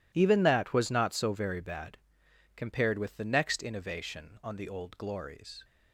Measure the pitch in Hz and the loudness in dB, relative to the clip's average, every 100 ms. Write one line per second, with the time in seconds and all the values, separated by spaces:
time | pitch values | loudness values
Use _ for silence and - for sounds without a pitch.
0 | _ 165 185 208 175 127 101 127 117 123 | _ 4 6 8 6 4 2 2 2 2
1 | 110 - 113 101 101 90 87 82 78 - | 2 0 -2 0 -2 -4 -6 -8 -10 -14
2 | _ _ _ _ _ - 117 - 117 101 | _ _ _ _ _ -8 -6 0 2 2
3 | 101 - 110 139 156 - 120 107 90 85 | -4 -6 0 0 0 -4 -6 -6 -6 -8
4 | - - 78 101 113 104 98 95 90 - | -8 -12 -14 -12 -10 -8 -8 -8 -10 -8
5 | 104 101 71 78 - - - _ _ | -6 -6 -8 -12 -16 -18 -20 _ _